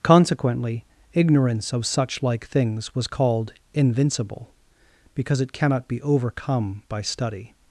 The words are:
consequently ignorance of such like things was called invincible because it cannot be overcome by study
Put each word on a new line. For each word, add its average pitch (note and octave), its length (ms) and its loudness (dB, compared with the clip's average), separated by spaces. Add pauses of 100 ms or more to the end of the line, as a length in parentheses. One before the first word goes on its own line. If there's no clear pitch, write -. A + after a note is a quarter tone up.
consequently B2 800 4 (300)
ignorance C3+ 600 2
of A#2+ 120 -2
such - 380 -2
like A#2+ 240 -2
things A2 480 -2
was B2 120 -2
called A2+ 460 -2 (200)
invincible B2 760 0 (640)
because C3+ 280 -2
it B2+ 100 -4
cannot C3+ 360 0
be A#2+ 140 -6
overcome B2 880 -2
by G#2 120 -6
study G#2+ 540 -8 (160)